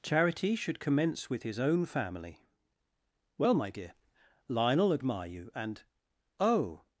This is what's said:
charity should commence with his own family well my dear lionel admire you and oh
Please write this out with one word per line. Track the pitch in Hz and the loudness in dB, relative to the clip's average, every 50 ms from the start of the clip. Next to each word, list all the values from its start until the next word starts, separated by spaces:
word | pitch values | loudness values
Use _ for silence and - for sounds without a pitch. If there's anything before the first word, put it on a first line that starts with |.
| - | -2
charity | - 151 156 170 175 165 - - 196 226 | 2 2 4 4 2 2 0 -2 -2 0
should | 214 - - 156 - | -2 -2 -6 -6 -4
commence | - 147 143 143 160 165 - - - - | 0 2 2 4 4 2 0 -4 -6 -6
with | 127 113 - | -6 -4 -4
his | 113 101 113 | -6 -4 0
own | 127 143 165 175 175 | 0 2 2 2 0
family | - - 143 110 90 90 87 82 85 - _ _ _ _ _ _ _ _ _ _ _ _ _ _ _ _ _ _ _ _ | -2 -2 -4 -4 -2 -6 -8 -10 -12 -14 _ _ _ _ _ _ _ _ _ _ _ _ _ _ _ _ _ _ _ _
well | - 139 240 240 | 0 2 2 4
my | 160 107 98 | 2 0 -2
dear | - 104 92 85 - _ _ _ _ _ _ _ _ _ _ | -6 -10 -12 -12 -14 _ _ _ _ _ _ _ _ _ _
lionel | - 123 113 117 120 131 160 202 196 160 | -2 0 2 4 4 4 4 4 4 2
admire | 139 131 131 110 95 87 | 2 0 -2 -2 -2 -6
you | 87 90 87 90 113 _ | -8 -10 -10 -12 -10 _
and | 127 110 110 107 - - _ _ _ _ _ _ _ _ _ _ _ | -6 -6 -6 -8 -10 -14 _ _ _ _ _ _ _ _ _ _ _
oh | 190 220 240 202 123 87 78 - _ _ _ _ | 2 2 2 2 0 -2 -6 -12 _ _ _ _